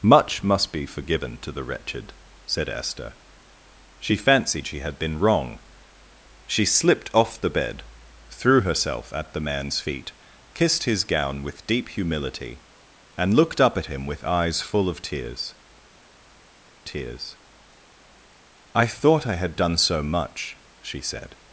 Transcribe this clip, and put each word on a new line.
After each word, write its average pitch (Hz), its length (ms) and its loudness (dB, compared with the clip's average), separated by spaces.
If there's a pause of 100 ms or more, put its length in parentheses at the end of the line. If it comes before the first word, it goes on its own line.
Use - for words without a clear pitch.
"Much 131 420 6
must 98 280 2
be 71 160 -4
forgiven 67 520 -4
to - 120 -10
the 67 120 -8
wretched," 62 500 -10 (320)
said - 220 -2
Esther. 57 460 -8 (880)
She - 160 2
fancied 117 500 2
she 73 140 -8
had 71 180 -6
been 80 220 -2
wrong; 78 400 2 (880)
she - 180 2
slipped - 480 2
off 113 260 4
the 87 120 0
bed, 60 320 -2 (440)
threw 131 340 4
herself 78 520 -2
at 80 220 -6
the 80 60 -2
man's 71 380 -4
feet, - 360 -6 (420)
kissed - 300 0
his 107 180 0
gown 69 400 0
with - 240 -8
deep 120 220 -2
humility, 71 720 -4 (560)
and 92 180 2
looked 160 240 4
up 127 180 6
at 87 100 -4
him 69 200 -8
with 73 180 -6
eyes 85 360 0
full 98 280 0
of 82 140 -6
tears 64 520 -8 (1300)
tears. 64 520 -10 (1400)
"I 117 100 6
thought 147 400 4
I 107 120 -2
had 85 180 -2
done 85 220 2
so 80 260 0
much!" - 560 -4 (220)
she - 200 -10
said. - 360 -10 (160)